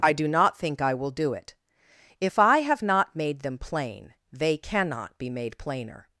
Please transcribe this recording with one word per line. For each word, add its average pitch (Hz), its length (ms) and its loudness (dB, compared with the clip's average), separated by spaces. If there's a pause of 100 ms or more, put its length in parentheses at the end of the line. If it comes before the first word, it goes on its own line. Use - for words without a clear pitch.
I 156 120 6
do 151 140 0
not 165 300 4
think 151 240 -4
I 135 120 2
will 135 180 -4
do 143 220 -2
it. - 220 -10 (640)
If 190 200 0
I 233 200 8
have 294 220 0
not 196 340 2
made 147 240 -4
them 131 180 -6
plain 123 580 -8 (180)
they 156 240 0
cannot 156 640 -4
be 127 100 -6
made 120 280 -6
plainer. 127 500 -8 (120)